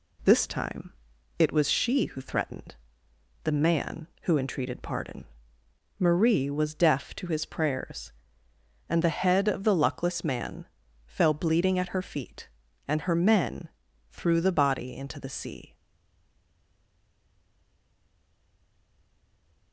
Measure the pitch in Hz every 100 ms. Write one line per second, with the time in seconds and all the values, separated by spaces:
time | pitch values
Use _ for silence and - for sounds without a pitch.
0 | _ _ - 254 - - - - - -
1 | - _ _ - 156 151 147 - - 269
2 | 170 - - 117 - - - - - _
3 | _ _ _ _ - 147 160 165 - -
4 | - _ - 151 135 - 127 123 - 127
5 | - - - - _ _ _ _ _ _
6 | 175 175 233 185 139 147 151 - 165 -
7 | - - 170 156 - - 156 131 - -
8 | - - _ _ _ _ _ _ _ 165
9 | 165 - 185 185 202 190 208 185 131 -
10 | 175 - 156 123 82 - - _ _ _
11 | - - 160 151 165 165 185 185 180 185
12 | - 147 113 - - _ _ _ - 151
13 | 180 170 185 214 131 67 - _ _ _
14 | _ - 170 165 175 165 143 131 123 123
15 | 139 139 139 - 123 67 - _ _ _
16 | _ _ _ _ _ _ _ _ _ _
17 | _ _ _ _ _ _ _ _ _ _
18 | _ _ _ _ _ _ _ _ _ _
19 | _ _ _ _ _ _ _